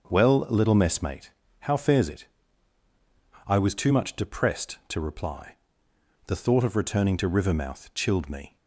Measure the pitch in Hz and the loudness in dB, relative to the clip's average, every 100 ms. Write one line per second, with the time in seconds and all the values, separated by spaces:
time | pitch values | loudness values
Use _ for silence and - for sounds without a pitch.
0 | - 90 120 135 - 107 110 104 87 - | 0 2 4 4 2 0 4 4 4 0
1 | 73 67 - _ _ _ - 143 - 139 | -6 -8 -16 _ _ _ -4 -2 2 2
2 | 78 - - _ _ _ _ _ _ _ | 2 -6 -20 _ _ _ _ _ _ _
3 | _ _ _ - - 101 98 - 139 135 | _ _ _ -20 -2 0 0 0 0 0
4 | - - 101 - 117 - - - _ 87 | -2 -8 -8 0 -2 -2 -12 -14 _ -6
5 | 78 - 82 71 - _ _ _ _ _ | -6 -6 -8 -8 -16 _ _ _ _ _
6 | _ _ - 95 - 123 120 107 92 104 | _ _ -8 -4 2 2 2 -2 -2 0
7 | 98 92 95 95 95 80 67 65 - - | 0 0 0 0 0 -2 -4 -12 -14 -8
8 | - 95 71 71 69 _ | -2 -2 -4 -12 -14 _